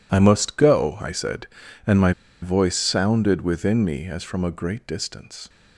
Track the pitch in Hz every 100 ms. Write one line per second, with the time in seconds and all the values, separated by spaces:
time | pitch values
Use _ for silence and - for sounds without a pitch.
0 | _ 95 101 104 - - 147 107 73 104
1 | - - - - - - - - - 98
2 | 92 90 _ _ 90 92 92 - - 101
3 | 98 113 104 90 85 85 98 117 98 69
4 | 90 80 - 95 90 82 87 110 - 90
5 | - - - - - _ _